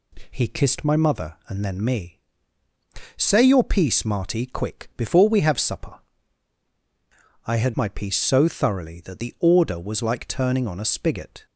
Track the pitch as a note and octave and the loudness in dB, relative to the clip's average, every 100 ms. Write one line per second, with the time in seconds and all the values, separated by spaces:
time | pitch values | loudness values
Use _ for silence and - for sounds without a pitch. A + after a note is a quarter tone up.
0 | _ - - - A#2+ - C#3 - D3 D#3 | _ -14 -10 -4 -4 0 0 0 0 2
1 | D#3 A#2+ D#2+ - - F#2+ G2+ F#2 A2+ A#2+ | 2 0 -6 -12 -10 -6 -4 -2 -2 -2
2 | E2+ _ _ _ _ _ _ _ _ - | -6 _ _ _ _ _ _ _ _ -18
3 | - - - G3+ C4 C4+ G3 - D3 - | -16 -8 2 4 6 4 4 2 2 0
4 | A2+ G2+ F#2 A2+ B2+ - G#2+ - - - | -2 -4 -4 -6 -4 -4 -4 -6 -20 -6
5 | A2+ E3+ G#3 G#3+ D#3 C#3+ - G2 - - | 2 4 6 4 2 0 -4 -6 -10 -16
6 | _ _ _ _ _ _ _ _ _ _ | _ _ _ _ _ _ _ _ _ _
7 | _ _ _ _ - A#2 B2 A#2+ G#2 - | _ _ _ _ -4 0 0 0 -4 -4
8 | G2+ - - C3 D#3+ - B2+ G2 E2 F2 | -4 -4 2 2 2 0 -2 -2 -6 -12
9 | - F#2 A#2+ _ E3+ F3+ D#3+ F2 F#2 G#2+ | -14 -10 -10 _ 4 4 4 -2 -6 -4
10 | A2+ B2 - - B2+ C3 A#2+ F2+ G#2+ - | -2 -4 -6 -4 0 0 -2 -4 -6 -2
11 | E3+ G#2+ D#2 - _ | -4 -4 -10 -18 _